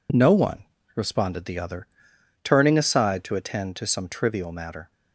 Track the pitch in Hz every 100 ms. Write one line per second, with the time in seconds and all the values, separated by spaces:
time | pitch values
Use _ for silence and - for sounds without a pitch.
0 | - 127 131 202 - - - _ _ -
1 | 104 - 95 90 90 87 87 90 - _
2 | _ _ _ _ - 139 147 156 147 135
3 | 107 95 - 98 - 107 95 87 104 -
4 | 90 - 117 107 87 85 82 80 80 _
5 | _